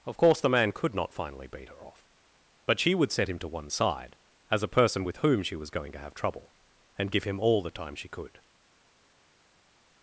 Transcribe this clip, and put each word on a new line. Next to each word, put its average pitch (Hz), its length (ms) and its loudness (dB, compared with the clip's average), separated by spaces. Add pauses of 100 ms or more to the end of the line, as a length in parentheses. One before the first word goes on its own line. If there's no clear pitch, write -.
Of 117 120 -8
course 165 240 6
the 143 80 2
man 120 220 4
could 123 240 -4
not 87 180 -2
finally 69 340 -8
beat 65 220 -14
her - 160 -20
off, - 200 -20 (600)
but 117 140 2
she 180 160 2
would 165 160 2
set 101 180 0
him 87 100 -6
to - 80 -8
one 78 220 -8
side, 71 460 -2 (340)
as 107 140 0
a - 140 -2
person 107 280 4
with 87 140 -4
whom 123 260 2
she 90 120 -6
was 76 140 -10
going 73 220 -8
to 73 80 -14
have 73 140 -14
trouble, - 400 -6 (440)
and 101 140 -2
give 104 140 -2
him 98 140 -4
all 110 220 4
the 82 100 -6
time 73 240 -10
she - 120 -14
could. - 320 -12 (1600)